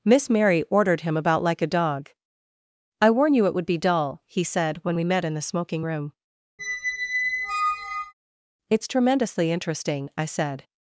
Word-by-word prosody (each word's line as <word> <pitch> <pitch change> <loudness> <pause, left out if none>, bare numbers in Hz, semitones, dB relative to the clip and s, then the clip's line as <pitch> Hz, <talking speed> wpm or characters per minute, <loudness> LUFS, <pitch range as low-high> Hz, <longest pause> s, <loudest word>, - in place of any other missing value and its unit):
Miss 260 +5 +5
Mary 205 -8 +4
ordered 190 -4 +3
him 165 -1 -2
about 160 +1 +2
like 170 0 0
a 165 - +2
dog. 155 -4 -1 0.9
"I 215 +1 +8
warn 285 +5 +4
you 220 -6 +5
it 180 - 0
would 180 -2 -2
be 180 - +1
dull," 160 -5 0
he 180 - -3
said 165 -2 -2
when 175 -1 -1
we 170 0 -1
met 185 0 +1
in 155 -1 -3
the 155 - -5
smoking 170 0 -4
room. 150 -3 -5 2.6
"It's 220 +1 +1
tremendously 245 -10 +1
interesting," 155 -4 -4
I 155 - -1
said. 145 -3 -4
170 Hz, 160 wpm, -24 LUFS, 155-195 Hz, 2.6 s, I